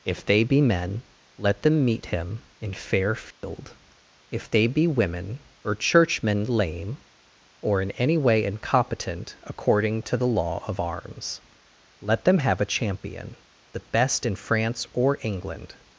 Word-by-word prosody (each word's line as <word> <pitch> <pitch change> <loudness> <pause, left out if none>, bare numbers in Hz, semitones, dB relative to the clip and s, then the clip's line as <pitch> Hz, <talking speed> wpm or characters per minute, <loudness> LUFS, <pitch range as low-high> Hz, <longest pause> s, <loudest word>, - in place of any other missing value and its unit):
If - - -4
they 105 +2 +5
be 135 +5 +4
men, 100 -3 0 0.3
let 100 0 0
them 155 -2 +4
meet 115 -2 -1
him 90 +7 -5 0.2
in 105 -3 -7
fair 95 +2 0
field; - - -12 0.6
if - - -7
they 110 -1 +5
be 155 +8 +2
women 105 - -1 0.2
or 105 -1 -1
churchmen, 110 -7 +3
lame, 105 - -2 0.6
or 100 -2 +1
in 95 +1 -3
any 155 +10 +1
way 115 -7 +4
incompetent 115 +4 -2
according 110 +1 0
to - - -1
the 125 - +1
law 85 -9 -1
of 105 -2 -5
arms, 85 +1 -6 0.6
let 110 +2 -1
them 185 +1 +6
have 135 - +1
a 105 - +2
champion, 100 -1 -4 0.4
the - - -6
best 125 +3 +1
in 115 -5 -1
France 115 +4 -1
or 135 +3 +2
England. 100 -5 -7
110 Hz, 150 wpm, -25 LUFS, 100-125 Hz, 0.6 s, them